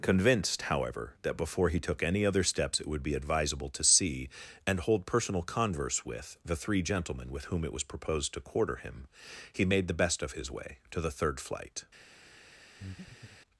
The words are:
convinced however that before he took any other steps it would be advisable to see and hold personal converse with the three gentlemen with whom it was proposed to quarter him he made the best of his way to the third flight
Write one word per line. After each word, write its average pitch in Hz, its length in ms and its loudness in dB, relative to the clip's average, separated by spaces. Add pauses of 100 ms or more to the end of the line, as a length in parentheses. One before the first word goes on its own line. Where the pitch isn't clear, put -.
convinced 98 600 4
however 60 580 -2
that - 160 -2
before 85 320 2
he - 100 2
took - 220 -2
any 95 240 2
other 95 180 4
steps - 380 2
it - 60 -6
would 76 160 -2
be 73 100 0
advisable 71 560 0
to - 140 -6
see 65 460 4 (360)
and 95 140 2
hold 101 260 2
personal 101 380 0
converse 82 600 -2
with 60 400 -10
the 85 120 0
three 98 260 0
gentlemen 82 480 -2
with 64 160 -8
whom 85 180 -2
it 78 80 -4
was - 120 -6
proposed 76 500 -2
to - 80 -8
quarter 110 360 0
him - 300 -12 (460)
he - 100 2
made 95 240 4
the 87 60 -2
best 85 300 2
of 71 80 -4
his 69 180 -10
way - 300 -10 (100)
to 87 120 -4
the 80 100 -2
third 73 280 -2
flight - 460 -10 (1700)